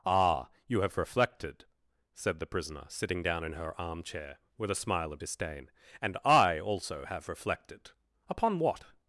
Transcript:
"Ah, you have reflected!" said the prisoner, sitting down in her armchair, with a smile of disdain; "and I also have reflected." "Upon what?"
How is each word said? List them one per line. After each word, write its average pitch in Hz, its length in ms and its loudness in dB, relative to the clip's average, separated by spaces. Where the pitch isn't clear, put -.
"Ah, 90 440 4
you 110 140 2
have 98 160 0
reflected!" - 680 0
said 85 260 -2
the - 60 -4
prisoner, 78 440 -6
sitting 90 340 -4
down 85 200 0
in 80 100 -4
her 80 260 -8
armchair, 82 580 -8
with 107 140 -4
a 95 40 0
smile 85 380 -2
of 73 60 -12
disdain; 78 520 -8
"and 98 220 -4
I 104 360 8
also 87 460 -4
have 87 240 -8
reflected." - 600 -6
"Upon 202 320 0
what?" - 260 0